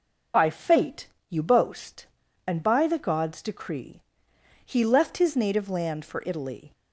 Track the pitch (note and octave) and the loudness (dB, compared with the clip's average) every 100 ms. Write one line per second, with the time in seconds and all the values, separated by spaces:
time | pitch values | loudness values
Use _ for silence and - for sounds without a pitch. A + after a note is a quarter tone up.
0 | _ _ _ A3 D#3+ - - E4 D3+ - | _ _ _ 2 2 0 4 4 4 -6
1 | - _ _ D#3+ D#3 A#3+ C#3+ - - - | -20 _ _ -4 4 4 4 -6 -18 -20
2 | - _ _ _ - E3 F3+ A#3+ D#4+ E4 | -20 _ _ _ -6 -2 2 2 2 -2
3 | G#3+ D#3 D#3+ - - - - C#3+ A#2 - | -2 -2 -2 -6 -10 -10 -8 -8 -8 -18
4 | _ _ _ _ _ _ - B3 A3+ B3+ | _ _ _ _ _ _ -4 -2 4 4
5 | D#4 - F4 C4+ G#3 G3+ G3 F#3 E3+ D#3 | 2 0 0 2 0 -2 -2 -4 -2 -6
6 | - D#3+ - E3 C3+ B2 D3 _ _ | -8 -8 -6 -6 -6 -8 -16 _ _